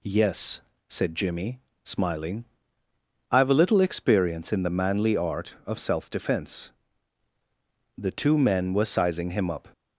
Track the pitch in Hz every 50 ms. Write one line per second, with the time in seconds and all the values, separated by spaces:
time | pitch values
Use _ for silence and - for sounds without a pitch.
0 | _ 104 95 104 110 98 90 - - - - - _ _ _ _ _ _ - -
1 | 101 82 80 - 101 90 85 85 92 113 127 - _ _ _ _ _ - - -
2 | 95 87 82 78 78 85 98 113 117 _ _ _ _ _ _ _ _ _ _ _
3 | _ _ _ _ _ _ - 127 135 131 139 139 175 - 226 190 - - - -
4 | _ - 113 98 92 85 82 82 80 - 110 98 90 87 90 92 92 95 101 104
5 | 107 110 107 85 87 82 76 80 85 - - - _ 98 110 - - - 90 80
6 | - - - 95 - - 127 95 73 - - - - - _ _ _ _ _ _
7 | _ _ _ _ _ _ _ _ _ _ _ _ _ _ _ _ _ _ _ -
8 | 101 95 - - - 147 156 151 139 110 98 92 92 92 92 101 107 - - -
9 | 90 87 82 85 85 90 90 101 95 85 80 73 _ - _ _ _ _ _